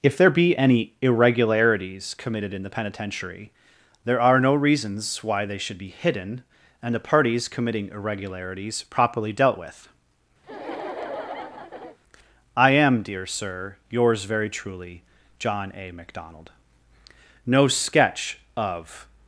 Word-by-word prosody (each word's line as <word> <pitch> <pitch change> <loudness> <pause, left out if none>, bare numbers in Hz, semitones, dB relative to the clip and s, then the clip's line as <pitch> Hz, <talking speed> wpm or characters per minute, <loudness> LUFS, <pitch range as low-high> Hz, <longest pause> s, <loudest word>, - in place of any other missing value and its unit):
If 140 -1 +3
there 185 0 +8
be 175 +1 +4
any 130 -4 +3
irregularities 115 -6 +3
committed 105 -5 -7
in 95 - -9
the 100 - -12
penitentiary, 105 -1 -8 0.5
there 120 0 +1
are 130 +1 +7
no 135 +2 +4
reasons 110 -8 0
why 105 -2 -2
they 100 -1 -7
should 100 0 -7
be 95 -1 -14
hidden, 125 - -4 0.4
and 120 0 -3
the - - -2
parties 120 -6 +2
committing 115 -5 -4
irregularities 100 0 -8
properly 115 -2 0
dealt 100 - +3
with. - - -16 2.7
I 135 - +7
am, 140 -5 +5
dear 95 -2 -9
sir, 95 0 -7
yours 115 -4 +1
very 110 0 -2
truly, 90 -3 -11 0.3
JOHN 100 -2 -4
A. 95 -2 -13
MACDONALD. 80 -2 -17 0.9
No 135 +3 +5
sketch 135 - +2 0.2
of 85 -6 -7
110 Hz, 120 wpm, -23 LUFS, 95-120 Hz, 2.7 s, there